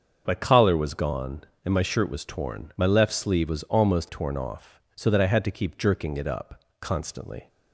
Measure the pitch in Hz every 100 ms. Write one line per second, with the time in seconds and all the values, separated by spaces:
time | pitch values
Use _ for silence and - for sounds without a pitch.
0 | _ _ - 92 - 123 104 82 76 -
1 | 76 69 65 73 - _ 90 95 92 117
2 | 104 64 - - 67 52 73 - 92 104
3 | 107 - 107 90 80 78 - 110 104 87
4 | - - 73 69 64 - - _ _ -
5 | 117 101 95 113 101 - 92 - 107 92
6 | 80 71 71 67 - - _ _ - 80
7 | - - - 53 - _ _